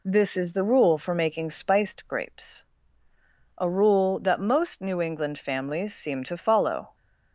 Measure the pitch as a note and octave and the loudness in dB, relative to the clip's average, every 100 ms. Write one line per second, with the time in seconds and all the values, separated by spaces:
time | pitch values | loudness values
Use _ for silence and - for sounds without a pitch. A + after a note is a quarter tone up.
0 | G3 G3+ G3+ F#3 F3 F#3+ G3+ C4 G3 D#3 | 2 2 2 0 -2 -2 2 4 6 4
1 | F3+ E3+ D#3+ D#3+ D#3+ - - G3 G#3 - | 0 0 -2 -2 -4 -2 2 2 0 -8
2 | - B2 - - - - - _ _ _ | -8 -8 -8 -10 -8 -8 -14 _ _ _
3 | _ _ _ _ _ - F3+ F3+ G#3 G3 | _ _ _ _ _ -4 -2 2 4 4
4 | F#3+ F#3+ F3+ E3 G3+ C#4+ E4+ - F#3+ F3+ | 2 0 0 0 2 0 0 -6 -4 -2
5 | E3 D#3 D3 D3 - C3 C#3 D#3 G#3 - | -2 -2 -6 -6 -6 -4 -4 -4 -4 -6
6 | D3+ C3+ B2+ F3 - A3 D3 D2+ - _ | -6 -6 -6 -4 2 2 2 -2 -8 _
7 | _ _ _ | _ _ _